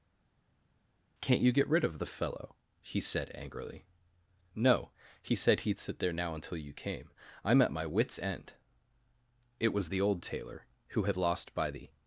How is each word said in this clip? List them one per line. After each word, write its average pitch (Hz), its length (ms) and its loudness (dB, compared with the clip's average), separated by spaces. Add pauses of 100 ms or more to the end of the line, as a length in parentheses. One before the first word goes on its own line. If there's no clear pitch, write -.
(1200)
"Can't 107 200 4
you 123 100 6
get 135 160 2
rid 151 160 2
of 80 160 -2
the - 60 -2
fellow?" - 500 -6 (240)
he - 200 -4
said - 340 -2
angrily. 69 520 -10 (680)
"No. 113 380 4 (320)
He 120 120 0
said - 260 4
he'd 101 180 0
sit - 220 -4
there 90 120 0
now 85 220 -2
until 80 240 -6
you 73 160 -8
came. - 360 -6 (320)
I'm 127 200 6
at - 100 2
my 82 140 -2
wits' 90 340 0
end!" - 360 -6 (1040)
It 113 140 2
was 92 180 -2
the 95 120 0
old 98 220 2
tailor, 58 420 -8 (320)
who 101 60 2
had 95 140 0
lost 87 360 0
by 78 160 0
the 65 220 -10 (160)